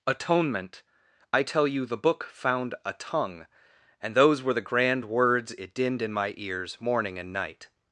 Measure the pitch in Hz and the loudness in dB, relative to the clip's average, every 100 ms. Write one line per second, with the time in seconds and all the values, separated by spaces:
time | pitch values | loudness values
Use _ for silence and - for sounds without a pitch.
0 | - 131 - 170 160 104 92 - _ _ | -2 -4 2 2 2 -2 -6 -16 _ _
1 | _ _ _ 127 135 160 147 139 123 113 | _ _ _ 0 2 2 2 0 -4 0
2 | 156 165 - - 131 127 123 - 98 - | 0 0 -8 -2 0 0 -2 -6 -8 -10
3 | - 160 104 85 82 _ _ _ _ _ | -4 -2 -2 -6 -18 _ _ _ _ _
4 | 110 113 151 143 131 117 98 123 127 131 | 0 6 6 6 2 0 0 2 2 0
5 | 110 117 123 123 117 - 92 - 127 127 | -2 2 4 2 -2 -12 -10 -2 -2 0
6 | 110 107 101 - 101 92 90 - 117 120 | -2 -2 -4 -6 -8 -6 -8 -6 -2 0
7 | 104 92 90 95 85 80 - _ _ | 0 -6 -8 -6 -6 -10 -20 _ _